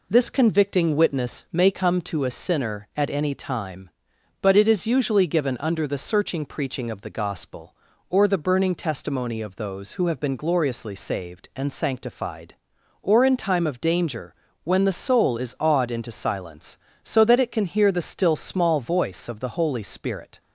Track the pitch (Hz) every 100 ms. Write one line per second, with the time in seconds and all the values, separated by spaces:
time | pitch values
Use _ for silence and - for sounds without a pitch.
0 | _ - - - 233 165 196 190 165 147
1 | 160 135 123 - _ 160 190 - 180 180
2 | - 156 131 - - 160 117 104 - -
3 | 147 143 147 139 - 123 98 90 92 _
4 | _ _ _ _ 190 196 214 214 220 254
5 | - 208 175 160 135 127 160 165 151 139
6 | - 208 - 165 147 - 135 - 120 104
7 | 107 95 104 98 - 85 80 _ _ _
8 | _ 185 202 180 165 185 185 180 165 147
9 | - 135 123 113 107 - 104 98 98 -
10 | 175 147 143 131 156 175 147 120 110 98
11 | - 113 87 90 - - 139 - 147 127
12 | 120 - 92 80 85 _ _ _ _ _
13 | - 220 262 262 - 175 165 123 165 175
14 | 170 117 87 _ _ _ - 185 196 185
15 | - 254 160 117 123 - 156 147 120 117
16 | 113 - 123 101 87 76 - - _ _
17 | - 226 214 240 247 226 196 208 208 175
18 | - - 175 156 - 185 170 156 120 180
19 | 117 - - 110 123 170 160 127 98 -
20 | 127 95 - - _